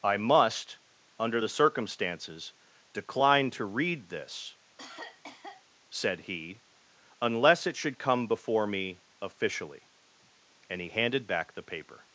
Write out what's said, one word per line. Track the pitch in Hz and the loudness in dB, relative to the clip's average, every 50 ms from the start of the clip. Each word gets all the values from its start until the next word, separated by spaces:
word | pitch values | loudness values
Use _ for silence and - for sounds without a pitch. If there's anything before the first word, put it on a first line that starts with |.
| - | 2
"I | 101 101 | 2 2
must, | 104 107 120 147 160 120 110 - - - - - - _ _ _ _ _ _ _ | 2 4 6 6 6 6 6 2 -4 -10 -12 -18 -20 _ _ _ _ _ _ _
under | - 113 120 113 117 | -4 -2 0 2 0
the | 110 101 | 0 0
circumstances, | - - 147 151 - 131 110 101 - - 104 90 87 78 - - 80 80 - - _ _ _ _ _ _ _ _ - | 4 4 4 4 4 0 -6 -6 -4 -4 -4 -4 -4 -8 -10 -14 -14 -14 -14 -16 _ _ _ _ _ _ _ _ -10
decline | 107 95 - - 131 135 139 143 139 135 127 | -10 -10 -6 2 4 6 6 6 6 4 0
to | - - 117 | -2 -4 -6
read | 98 101 123 160 180 175 143 101 85 | -4 -2 -2 0 -2 -2 -6 -8 -10
this," | 85 78 69 - - - - - - _ _ _ _ - - - - - 480 - - _ _ 285 - - - 381 - - _ _ _ _ _ _ | -10 -10 -8 -10 -12 -12 -12 -14 -16 _ _ _ _ -20 -18 -16 -14 -14 -16 -16 -16 _ _ -18 -18 -16 -18 -18 -18 -18 _ _ _ _ _ _
said | - - - 107 92 82 | -10 -4 -2 -2 -2 -4
he, | 87 - 95 82 78 85 98 117 _ _ _ _ _ _ _ _ _ - - _ | -6 -10 -8 -8 -8 -12 -14 -16 _ _ _ _ _ _ _ _ _ -20 -8 _
"unless | 120 117 117 113 131 151 170 165 - | -2 0 2 6 6 6 6 6 2
it | 180 - | -6 -4
should | - - 151 135 | -2 -4 -6 -6
come | _ - 135 127 123 120 | _ 0 0 2 2 2
before | 107 113 - - - 113 110 107 | 0 -2 -2 0 0 2 2 2
me | 104 101 95 95 95 90 90 _ _ _ _ | 0 -2 -4 -4 -6 -8 -12 _ _ _ _
officially," | 98 95 - _ 113 104 - - 90 76 71 - _ _ _ _ _ _ _ _ _ _ _ _ _ _ _ _ - - | -10 -10 -6 _ -2 -2 -2 -4 -8 -10 -12 -18 _ _ _ _ _ _ _ _ _ _ _ _ _ _ _ _ -12 -10
and | 92 90 | -8 -8
he | 87 82 | -8 -4
handed | - 110 117 120 127 135 120 98 | -2 0 0 2 0 -2 -2 -2
back | 92 82 82 - | -2 -2 -2 -4
the | - - | -10 -14
paper. | - - 87 80 76 - - - - _ | -12 -10 -12 -12 -12 -14 -20 -20 -20 _